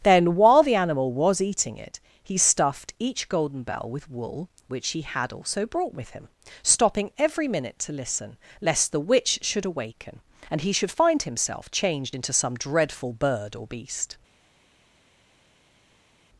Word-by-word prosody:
Then, 180 -3 +7
while 230 - +9
the 255 -6 +2
animal 150 -9 0
was 180 +8 +2
eating 195 0 -1
it, - - -14 0.2
he 195 - -6
stuffed 140 -5 +4
each 245 +1 -4
golden 150 -7 -2
bell 110 0 -8
with 140 +4 -10
wool 130 +7 -10 0.2
which 130 -1 -5
he 165 - -6
had 130 -4 -5
also 200 +1 -4
brought 345 +10 -4
with - - -13
him, - - -18 0.3
stopping 205 -3 +4
every 310 +1 +1
minute 155 - -5
to - - -5
listen, 135 -5 -6 0.2
lest - - +2
the 155 - -1
witch 250 - +3
should 205 -2 -2
awaken, 115 - -9 0.3
and 155 +1 -3
he 195 +5 -1
should 200 0 0
find 325 - +3
himself - - -4
changed 140 - -2
into 130 +1 -6
some 125 -1 +2
dreadful 140 -2 -2
bird 115 -4 -3
or 110 -2 -13
beast. 120 +2 -7
160 Hz, 155 wpm, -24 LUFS, 130-200 Hz, 0.3 s, while